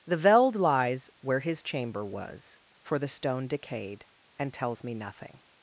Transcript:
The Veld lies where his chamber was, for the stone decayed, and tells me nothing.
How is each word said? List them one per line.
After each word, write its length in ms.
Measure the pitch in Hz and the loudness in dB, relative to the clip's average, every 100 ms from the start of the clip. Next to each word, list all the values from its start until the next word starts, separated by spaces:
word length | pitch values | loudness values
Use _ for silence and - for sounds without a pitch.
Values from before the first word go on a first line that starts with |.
The 120 | - 170 | 0 4
Veld 380 | 180 226 262 | 8 8 6
lies 560 | 214 170 131 123 131 - _ | 4 4 4 2 -2 -6 _
where 200 | 131 131 | 0 0
his 200 | 160 160 | 0 -2
chamber 420 | - 139 120 101 | -2 -4 -4 -6
was, 560 | 104 98 95 - - - _ _ | -6 -8 -10 -8 -8 -8 _ _
for 160 | - 147 | -4 -2
the 100 | 139 | -2
stone 400 | - 143 127 131 | -2 -2 -2 -2
decayed, 580 | 147 - 117 101 101 - _ _ - | -6 -6 -8 -8 -12 -16 _ _ -8
and 140 | 139 | -6
tells 320 | - 123 117 | -4 -4 -4
me 100 | 123 | -6
nothing. 460 | 113 104 - - 131 _ _ | -8 -10 -12 -18 -20 _ _